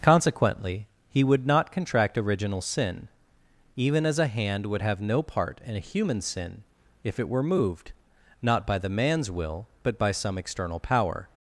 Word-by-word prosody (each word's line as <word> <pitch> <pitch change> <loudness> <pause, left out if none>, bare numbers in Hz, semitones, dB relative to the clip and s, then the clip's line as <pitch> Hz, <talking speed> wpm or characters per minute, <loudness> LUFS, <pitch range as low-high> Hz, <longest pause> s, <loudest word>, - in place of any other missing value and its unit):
Consequently 115 - +4 0.2
he 135 - +4
would 135 -1 +4
not 145 +3 +4
contract 125 - +1
original 100 -3 -1
sin: 90 - -2 0.7
even 145 +5 +2
as 155 +1 +2
a 165 - +5
hand 105 -4 -2
would 105 -1 -2
have 105 -2 -1
no 110 +9 +1
part - - -4
in 115 -4 -7
a - - -3
human 195 - -2
sin, 90 +4 -6 0.4
if - - -4
it - - -2
were 130 +2 +1
moved, 140 - 0 0.5
not 115 -2 +2
by 100 - +1
the 95 +1 -4
man's 135 +5 +1
will, 85 +3 -6 0.2
but 125 -6 0
by 105 -1 +2
some 95 0 -2
external 90 -2 -5
power. - - 0
110 Hz, 175 wpm, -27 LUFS, 100-140 Hz, 0.7 s, a